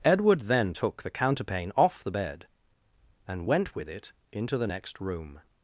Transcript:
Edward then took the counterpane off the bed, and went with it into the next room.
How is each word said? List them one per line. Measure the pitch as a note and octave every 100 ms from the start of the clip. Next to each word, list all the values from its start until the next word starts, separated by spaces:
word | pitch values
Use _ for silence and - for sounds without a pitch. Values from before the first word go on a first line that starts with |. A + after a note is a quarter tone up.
Edward | - F#3+ G#3 F3+
then | G2+ B2 G2
took | - G#2+ -
the | F#2
counterpane | - C3 C3+ G#2+ F#2 F2+
off | A#2 F3+ -
the | -
bed, | G2+ F2 D2+ - _ _ _ _ _ _ _ -
and | F#2 G#2+
went | E3 G3
with | - D2+
it | F2+ - _ _
into | G#2 A#2 C3
the |
next | A2+ F2+ - -
room. | F#2+ E2+ D#2 C#2+ _ _